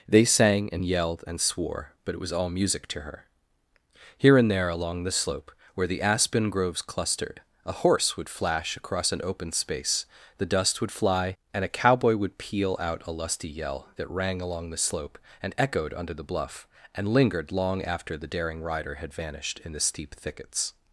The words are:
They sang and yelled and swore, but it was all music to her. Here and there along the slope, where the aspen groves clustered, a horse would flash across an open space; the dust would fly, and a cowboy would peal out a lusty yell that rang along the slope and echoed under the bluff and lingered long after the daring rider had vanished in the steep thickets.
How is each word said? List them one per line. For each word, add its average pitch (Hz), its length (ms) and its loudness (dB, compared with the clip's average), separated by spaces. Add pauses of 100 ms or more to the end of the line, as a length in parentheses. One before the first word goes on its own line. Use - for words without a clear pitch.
They 110 180 10
sang 104 460 6
and 90 140 -2
yelled 85 400 0
and - 160 -6
swore, - 520 -4 (120)
but 90 100 -4
it - 60 -8
was 87 120 -4
all 90 160 0
music 92 400 0
to 82 120 -8
her. - 240 -14 (920)
Here 139 200 10
and 117 140 6
there 92 180 2
along 85 340 -2
the 92 80 -2
slope, 69 400 -4 (240)
where 92 120 0
the 87 140 -2
aspen 107 480 2
groves 92 320 -2
clustered, - 600 -6 (240)
a 98 80 -6
horse - 440 2
would 78 120 -8
flash 82 480 -2
across - 360 -2
an 87 100 -4
open 87 280 -6
space; - 540 -4 (320)
the 98 80 -2
dust 95 360 0
would 104 100 -2
fly, 92 440 0 (180)
and 98 100 -2
a 92 60 -2
cowboy 123 460 6
would 101 220 -2
peal 98 420 -2
out 82 280 -4
a 82 40 -8
lusty 82 380 -6
yell 73 480 -8
that - 140 -8
rang 92 300 -2
along 85 300 -6
the 82 60 -8
slope - 420 -4 (240)
and 98 140 -6
echoed 90 360 -2
under 85 200 -8
the 76 100 -10
bluff 73 440 -6 (280)
and 101 180 -2
lingered 90 380 2
long 92 320 0
after 85 340 -4
the 73 100 -10
daring 82 340 -4
rider 78 340 -6
had 78 180 -10
vanished 73 500 -8
in 82 100 -10
the 76 60 -8
steep - 360 -4
thickets. - 580 -8 (200)